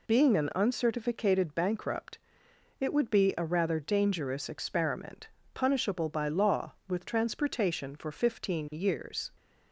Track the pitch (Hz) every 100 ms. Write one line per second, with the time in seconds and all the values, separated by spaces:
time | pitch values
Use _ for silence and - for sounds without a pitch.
0 | - 226 294 185 147 180 220 - 240 220
1 | 240 233 208 190 170 165 185 220 - -
2 | - - _ _ _ _ _ _ 269 294
3 | 233 208 196 - 160 175 165 160 143 202
4 | 202 180 135 139 - 147 - 175 160 127
5 | - - - _ - - 262 277 - 180
6 | 160 151 151 160 208 135 139 _ - 185
7 | - 226 226 - 285 - 190 - 139 139
8 | 156 - 240 - - 165 151 156 196 139
9 | - - - _ _ _ _